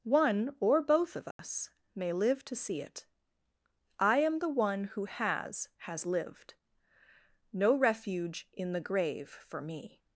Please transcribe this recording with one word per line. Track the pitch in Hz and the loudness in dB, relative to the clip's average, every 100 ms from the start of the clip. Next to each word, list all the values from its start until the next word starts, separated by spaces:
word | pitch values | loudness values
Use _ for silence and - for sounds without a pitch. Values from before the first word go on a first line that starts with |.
One | 226 285 294 202 254 - | 4 4 6 2 -2 0
or | 202 302 | 4 4
both | 294 311 349 | 4 4 4
of | - - | -4 -12
us | - - - - _ _ | -16 -12 -10 -12 _ _
may | 196 175 | -6 -2
live | 175 214 269 | 2 2 0
to | - | -4
see | 254 - 156 | -8 -6 -6
it. | 139 - _ _ _ _ _ _ _ _ _ - | -6 -14 _ _ _ _ _ _ _ _ _ 2
I | 202 254 | 4 6
am | 311 320 | 4 0
the | 339 | 0
one | 277 208 196 | 2 2 0
who | 202 - | -4 -6
has | 196 - 190 160 - - - _ | -6 -2 -2 0 -4 -10 -12 _
has | - 165 175 | -10 -6 -2
lived; | 180 156 - - - _ _ _ _ _ _ _ _ _ | -2 -2 -12 -20 -20 _ _ _ _ _ _ _ _ _
no | 185 202 | 0 2
refuge | 277 247 220 - 180 170 165 - | 4 2 2 -4 -4 -4 -8 -12
in | - 180 | -8 -4
the | 180 | -4
grave | - 190 165 127 143 | -2 -2 0 -4 -10
for | - - - | -16 -12 -10
me. | 151 160 - _ _ | -8 -10 -12 _ _